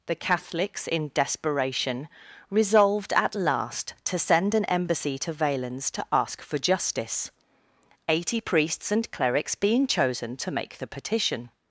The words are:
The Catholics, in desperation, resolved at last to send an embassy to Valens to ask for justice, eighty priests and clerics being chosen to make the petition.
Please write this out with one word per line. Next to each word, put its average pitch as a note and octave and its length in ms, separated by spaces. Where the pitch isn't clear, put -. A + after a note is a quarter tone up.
The E3+ 80
Catholics, - 720
in D#3 260
desperation, C#3 920
resolved G3+ 640
at - 220
last C3+ 580
to - 120
send F#3 380
an A3 100
embassy E3+ 540
to E3 140
Valens C3 580
to - 200
ask B2+ 300
for - 160
justice, - 720
eighty F3 320
priests - 500
and A3 200
clerics B2+ 420
being A#3 320
chosen B2+ 520
to - 140
make - 280
the B2+ 80
petition. C3+ 640